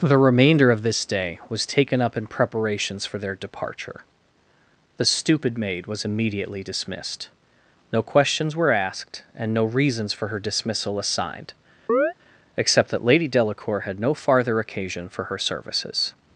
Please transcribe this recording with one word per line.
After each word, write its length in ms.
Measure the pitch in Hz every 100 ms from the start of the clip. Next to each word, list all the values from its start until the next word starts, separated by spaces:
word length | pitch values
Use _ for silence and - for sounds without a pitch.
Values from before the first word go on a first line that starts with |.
The 140 | 156 139
remainder 540 | 135 123 139 160 127
of 100 | 110
this 240 | 113 -
day 320 | - 101 90 82 -
was 160 | 110
taken 380 | - - 135 127
up 160 | 120 -
in 80 |
preparations 800 | 107 - 117 113 110 104 - 98
for 140 | - 104
their 180 | 98 95
departure. 680 | 101 - - - - - _ _ _ _ _ _ _ _ _ -
The 80 |
stupid 540 | 160 - - 156 123 117
maid 280 | 101 90 90
was 200 | 107 107
immediately 560 | 107 113 101 95 101
dismissed. 680 | 95 92 - 92 - - - _ _ _ _ _ _
No 80 | 113
questions 560 | - 147 135 - 156 156
were 160 | 160
asked, 520 | 110 95 - - - _ -
and 140 | 113
no 140 | 113 113
reasons 480 | 123 143 117 104
for 140 | - 104
her 100 | 104
dismissal 600 | 104 - 113 104 107 101
assigned, 540 | - - 87 - - - _ _ - 247 302 - _ _ _ -
except 320 | 117 - -
that 120 | 104
Lady 240 | 113 156 156
Delacour 520 | 123 107 104 - 101
had 200 | 104 98
no 140 | 117
farther 440 | 151 - 131 120 113
occasion 520 | 107 - 95 87 90
for 140 | -
her 140 | 92 95
services. 760 | - 78 - - - - - _ _